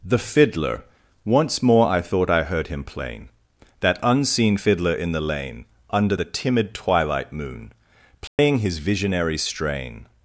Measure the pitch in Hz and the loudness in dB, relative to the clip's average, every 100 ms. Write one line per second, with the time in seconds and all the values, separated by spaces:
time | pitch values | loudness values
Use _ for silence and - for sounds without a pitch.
0 | 90 117 - 151 143 82 67 57 - _ | 0 -2 2 4 4 2 -4 -6 -12 _
1 | _ _ 104 127 156 - 123 117 98 90 | _ _ 0 2 2 0 4 6 4 0
2 | 82 92 90 85 73 85 78 71 69 - | 0 0 2 2 2 -4 -4 -8 -8 -10
3 | 65 57 55 _ _ _ - _ 131 - | -10 -12 -18 _ _ _ -20 _ 0 2
4 | 120 131 139 - 110 101 107 90 87 82 | 2 2 0 2 2 2 2 2 2 0
5 | 85 80 76 73 67 58 - _ _ 104 | -2 -2 -2 -4 -6 -12 -18 _ _ 0
6 | 104 95 85 - 135 123 101 - - 87 | 0 0 -4 -4 0 0 -2 -4 0 2
7 | 78 69 65 76 69 60 55 _ _ _ | 2 -2 -6 -10 -10 -10 -16 _ _ _
8 | _ _ - - 147 135 104 82 78 101 | _ _ -8 0 2 2 0 -2 -2 0
9 | 101 90 85 78 - - 78 71 64 57 | 0 0 0 -2 -6 -4 -4 -4 -8 -14
10 | 57 _ | -20 _